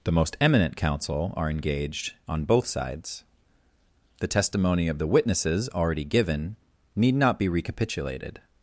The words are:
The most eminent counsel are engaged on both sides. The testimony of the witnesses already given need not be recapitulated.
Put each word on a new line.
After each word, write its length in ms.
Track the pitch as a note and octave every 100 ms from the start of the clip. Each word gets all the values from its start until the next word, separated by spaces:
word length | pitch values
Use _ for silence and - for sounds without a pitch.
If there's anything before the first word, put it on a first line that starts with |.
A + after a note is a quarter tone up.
The 80 | -
most 240 | E2 D#2+ -
eminent 340 | D3+ C3 D#2+
counsel 580 | - D#2+ C#2+ - D2 F2+ -
are 120 | D#2
engaged 640 | D#2 D2+ C#2+ D2 D2 - - -
on 180 | D#2
both 200 | D2 A#2
sides. 580 | B2 - C2 D2+ - - _ _ _ _ _ _ _ _ _ _
The 80 |
testimony 640 | A2 G#2 - G#2 F2+ F2 E2
of 100 | D2+
the 100 | D#2
witnesses 640 | C#3 A#2+ A2 D#2+ F2 B2+
already 300 | F2 E2 D#2
given 500 | D2 A#2 F#2 D2 D#2+ A2 _ _ _
need 200 | G2+ A#2+
not 220 | C3+ C3 G#2+
be 120 | F#2+
recapitulated. 880 | E2+ - - A2 - C#2 C2 - - _ _